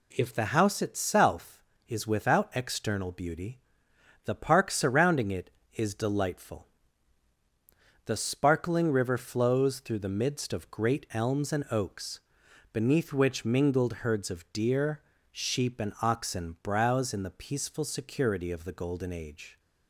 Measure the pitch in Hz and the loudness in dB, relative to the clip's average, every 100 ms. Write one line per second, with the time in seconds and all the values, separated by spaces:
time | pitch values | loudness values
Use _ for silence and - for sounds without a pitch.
0 | _ - 123 - 107 135 196 - 185 - | _ -4 -2 -2 0 4 4 2 -6 -4
1 | - 208 143 85 - - _ _ _ 110 | 0 4 4 4 -12 -20 _ _ _ -6
2 | 107 107 123 165 202 - 123 - - 101 | -2 0 4 2 2 -6 -6 -6 -2 -2
3 | 92 90 87 82 98 127 _ _ _ _ | -4 -6 -8 -6 -8 -12 _ _ _ _
4 | _ _ - 104 - 170 190 - 143 131 | _ _ -6 -6 4 4 4 0 2 6
5 | 180 156 101 92 - _ _ - 107 98 | 6 4 0 -4 -8 _ _ -4 -4 -2
6 | 107 101 95 87 - 82 - _ _ _ | -2 0 0 -4 -14 -18 -18 _ _ _
7 | _ _ _ _ _ _ _ _ _ _ | _ _ _ _ _ _ _ _ _ _
8 | - 110 - - 139 156 170 170 170 131 | -6 -4 -4 2 4 4 2 0 4 4
9 | 127 123 - 123 123 127 135 131 - 110 | 2 0 -2 0 2 4 2 0 -6 -4
10 | 98 98 131 143 - 92 - - 110 131 | -2 0 -2 -2 -6 -6 -8 -2 0 0
11 | - 110 120 139 143 151 139 113 92 - | -4 -2 0 0 -2 -4 0 -2 -2 -6
12 | - - _ _ _ - _ 113 117 160 | -14 -14 _ _ _ -20 _ -2 2 2
13 | - 139 135 127 113 127 143 131 123 - | 0 2 2 2 0 2 4 2 0 -2
14 | 120 110 - 90 - 107 113 131 147 151 | -2 -2 -2 -10 -8 -2 0 0 0 -4
15 | _ _ _ - - - 127 123 104 - | _ _ _ -8 -4 0 -2 -2 -6 -2
16 | 113 113 - 92 85 80 - 101 120 127 | 0 0 -4 -6 -8 -8 -2 2 2 2
17 | 123 101 95 - - 143 - - 147 - | -2 -4 -6 -10 -8 -8 -6 -6 -6 -6
18 | - - 123 95 87 85 87 85 87 87 | -10 0 0 0 -4 -6 -8 -8 -6 -4
19 | 92 85 78 73 - - _ _ | -6 -6 -10 -14 -20 -20 _ _